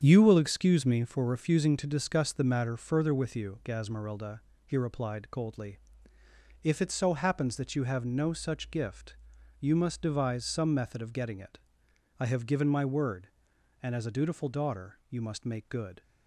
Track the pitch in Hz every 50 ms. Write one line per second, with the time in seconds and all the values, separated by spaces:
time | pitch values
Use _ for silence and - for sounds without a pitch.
0 | 139 139 175 202 220 220 190 170 151 - - - - 185 180 160 131 127 120 117
1 | 117 - - 143 127 120 127 - - - 170 160 147 156 147 135 - 143 147 143
2 | - - - 160 147 - - - 135 127 123 120 120 117 117 113 - - 160 160
3 | 160 156 143 131 131 113 - 120 104 98 95 - - - 117 113 110 104 113 107
4 | 107 107 104 98 107 104 107 107 _ _ - _ _ - 143 135 123 117 - -
5 | 120 107 107 107 104 - - 131 117 110 - - 107 101 95 - - - - -
6 | - - _ - - - - - - - - - - 156 147 - 185 - - -
7 | 196 185 170 135 170 185 185 - 143 123 110 - 127 - - 147 131 123 135 131
8 | 117 120 123 135 151 165 165 - - 165 156 - - - - 160 135 98 - -
9 | - - - - - - - - - - _ _ - 139 156 170 175 170 - -
10 | - 165 147 143 135 127 123 123 113 - - 165 160 160 151 135 120 - - 117
11 | 113 113 113 127 123 113 104 95 95 - - - _ _ _ _ _ _ _ _
12 | _ _ _ _ 127 113 131 123 117 113 147 139 147 147 143 143 143 135 135 151
13 | 147 123 98 90 95 _ _ _ _ _ _ _ _ _ _ _ - 127 120 120
14 | 110 117 104 127 151 165 165 - 156 135 120 143 147 147 113 95 92 90 - _
15 | _ _ 123 120 113 110 104 - _ 123 113 110 - _ - 123 107 92 90 -
16 | _ _ _ _ _